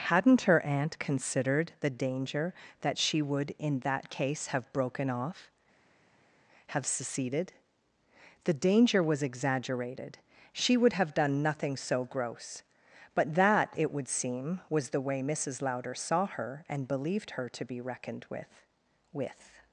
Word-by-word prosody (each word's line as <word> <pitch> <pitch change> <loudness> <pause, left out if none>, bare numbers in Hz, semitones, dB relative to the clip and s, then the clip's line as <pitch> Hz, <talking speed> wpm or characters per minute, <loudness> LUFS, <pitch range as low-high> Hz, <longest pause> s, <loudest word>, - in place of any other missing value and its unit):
Hadn't 235 +9 +7
her 170 -5 +6
aunt 145 +2 -1
considered 135 +2 0
the 150 - +1
danger 135 +6 -3 0.3
that 145 -3 -1
she 160 - +3
would 145 0 -2
in 145 -4 -1
that 135 +1 -2
case 140 +1 -2
have 135 -5 -4
broken 135 0 -1
off, 125 0 -6 1.2
have - - -3
seceded? 140 +7 -2 0.9
The 180 - +3
danger 200 - +6
was 155 -3 +1
exaggerated 130 -2 -3 0.4
she 250 -1 +4
would 240 -1 +6
have 185 -6 +1
done 145 -2 +2
nothing 155 -2 -1
so 125 0 -1
gross; 125 -2 -6 0.5
but 155 - +1
that, 200 +3 +6
it 155 -2 +1
would 140 -4 -5
seem, 130 +9 -2
was 155 -6 0
the 145 - 0
way 135 0 -2
Missus 145 -1 -2
Lowder 125 -2 -3
saw 170 +7 +1
her 145 -4 -8
and 140 -3 -4
believed 160 +10 -3
her 125 -2 -5
to - - -8
be 125 -1 -8
reckoned 120 - -9
with - - -12 0.5
with. - - -9
140 Hz, 145 wpm, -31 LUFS, 130-160 Hz, 1.2 s, Hadn't